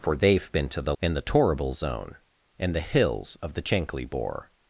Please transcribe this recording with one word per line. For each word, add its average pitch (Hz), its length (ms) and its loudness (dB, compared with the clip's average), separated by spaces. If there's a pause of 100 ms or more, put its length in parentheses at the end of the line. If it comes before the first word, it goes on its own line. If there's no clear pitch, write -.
For 78 140 0
they've 98 360 4
been 73 180 0
to - 120 -4
the 73 180 0
And 85 160 0
the 69 60 0
Torrible 73 540 2
Zone, 57 420 -4 (420)
And 90 160 0
the 80 60 0
hills 67 640 0
of 76 100 -8
the - 80 -4
Chankly 71 480 -2
Bore!' 53 420 -6 (180)